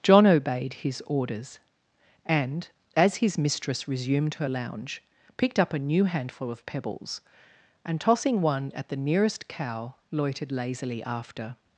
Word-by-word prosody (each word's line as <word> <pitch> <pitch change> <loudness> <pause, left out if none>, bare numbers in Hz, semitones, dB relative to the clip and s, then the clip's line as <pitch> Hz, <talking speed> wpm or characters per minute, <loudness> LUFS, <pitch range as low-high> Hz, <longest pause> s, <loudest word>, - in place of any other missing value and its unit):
John 200 +2 +11
obeyed 135 -8 +4
his 130 0 -5
orders; 125 -4 -3 0.7
and, 155 +1 0 0.3
as 185 +4 +6
his 215 -5 +1
mistress 145 -4 -1
resumed 140 +3 0
her 145 -4 -2
lounge, 130 0 -6 0.3
picked 255 -4 +1
up 175 -3 +4
a 155 - 0
new 155 +8 +3
handful 130 -8 -3
of 115 0 -11
pebbles, - - -7 0.6
and 165 -1 -2
tossing 230 - +3
one 135 -4 +1
at 135 - -8
the 140 - -5
nearest 175 +10 +1
cow, 120 -4 -7 0.2
loitered 145 -1 -2
lazily 125 -2 -4
after. 120 -1 -7
140 Hz, 145 wpm, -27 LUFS, 125-165 Hz, 0.7 s, John